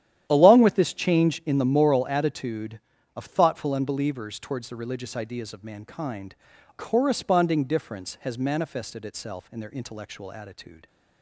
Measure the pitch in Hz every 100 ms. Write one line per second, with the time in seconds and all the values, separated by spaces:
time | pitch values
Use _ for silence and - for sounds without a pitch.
0 | _ _ _ 147 180 247 220 - 165 -
1 | - 165 165 - - 139 127 143 151 131
2 | 131 139 147 - 127 110 107 110 _ _
3 | _ - - - 165 - 147 135 135 139
4 | 143 131 107 - - 127 117 117 117 127
5 | 123 123 110 120 107 101 107 104 107 -
6 | 147 104 98 - _ _ _ - - 226
7 | 277 - - 180 170 160 131 156 - 101
8 | 92 - 135 120 135 151 160 127 110 113
9 | 104 - 113 92 _ 117 107 135 117 107
10 | 104 - 98 104 104 92 - 82 - _
11 | _ _